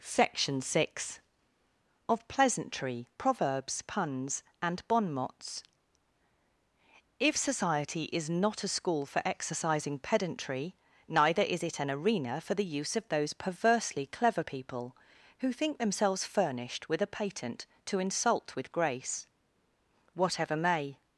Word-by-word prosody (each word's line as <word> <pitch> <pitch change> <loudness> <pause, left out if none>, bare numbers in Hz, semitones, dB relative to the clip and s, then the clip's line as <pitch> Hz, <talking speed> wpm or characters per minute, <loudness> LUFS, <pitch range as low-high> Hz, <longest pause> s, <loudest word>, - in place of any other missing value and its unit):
SECTION 135 -2 +3
six. 130 - 0 0.9
Of 230 0 +1
Pleasantry, 140 - +1
Proverbs, 140 - +1
Puns, 140 -8 -3 0.2
and 175 +1 0
Bon 230 -8 +3
Mots. 130 - -6 1.5
If 300 +1 +5
society 165 - +1
is 165 0 -3
not 205 +6 +1
a 200 - -1
school 165 -5 0
for - - -1
exercising 155 -5 -1
pedantry, 170 - -2 0.3
neither 160 +5 +6
is 175 -1 0
it 160 -3 -4
an 140 -1 -1
arena 145 - +1
for 195 +5 -3
the 205 +1 +1
use 150 -1 -3
of 225 -1 -2
those 150 -1 +1
perversely 190 -6 +2
clever 225 - +2
people, 130 -3 -8 0.4
who 260 0 0
think 300 +4 -1
themselves 200 -3 +2
furnished 135 -8 -1
with 160 - +1
a 205 - +3
patent 195 - -6 0.2
to 200 - 0
insult 195 - +1
with 130 - -7
grace. 155 -7 -1 0.8
Whatever 165 -3 +1
may 155 -5 +1
170 Hz, 125 wpm, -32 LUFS, 140-205 Hz, 1.5 s, neither